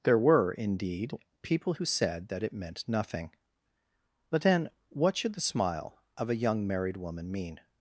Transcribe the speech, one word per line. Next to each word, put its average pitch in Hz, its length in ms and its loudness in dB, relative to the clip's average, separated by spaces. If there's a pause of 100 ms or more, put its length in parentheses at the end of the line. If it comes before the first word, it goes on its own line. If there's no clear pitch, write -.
There 120 140 6
were, 117 360 6
indeed, 98 580 -2 (300)
people 165 340 -2
who 170 120 -4
said 87 440 -2
that 95 160 -4
it 110 100 -4
meant 87 360 -10
nothing; 98 440 -4 (960)
but 160 140 0
then, 180 260 4 (200)
what 175 280 2
should 220 160 -4
the 180 80 -10
smile 87 560 -2 (200)
of 113 120 -4
a 120 60 0
young 110 320 0
married 95 300 -2
woman 85 340 -8
mean? 87 300 -6 (200)